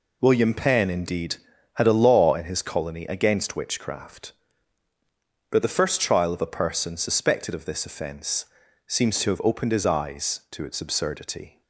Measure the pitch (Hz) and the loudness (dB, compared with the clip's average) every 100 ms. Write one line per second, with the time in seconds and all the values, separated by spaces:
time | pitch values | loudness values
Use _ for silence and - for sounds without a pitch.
0 | _ _ 127 123 113 113 139 123 98 90 | _ _ 4 6 4 2 2 2 2 -2
1 | 85 90 85 - _ _ _ - 113 110 | -4 -4 -4 -8 _ _ _ 2 4 6
2 | 120 120 80 76 82 90 - 87 82 82 | 8 8 6 2 -2 -6 -4 -4 -4 -8
3 | - 92 107 101 - - - - - 71 | -8 0 2 2 -2 -6 -6 -8 -8 -10
4 | - - - _ _ _ _ _ _ _ | -14 -18 -20 _ _ _ _ _ _ _
5 | _ _ _ _ _ 110 110 - 180 - | _ _ _ _ _ 0 2 0 0 0
6 | - 101 87 87 - - 85 - 85 85 | 2 2 2 -2 -6 -2 -2 -2 -6 -6
7 | - - - - - 85 73 76 - - | -4 0 0 -2 -4 -8 -6 -8 -10 -8
8 | 73 71 - - - _ _ _ _ - | -10 -8 -6 -6 -8 _ _ _ _ 0
9 | 117 104 107 92 110 - 120 110 95 78 | 0 2 0 2 0 0 -2 0 0 0
10 | 73 69 - - _ - 69 - 80 - | -2 -6 -6 -8 _ -12 -10 -8 -6 -4
11 | 76 71 - - - _ | -4 -6 -10 -12 -14 _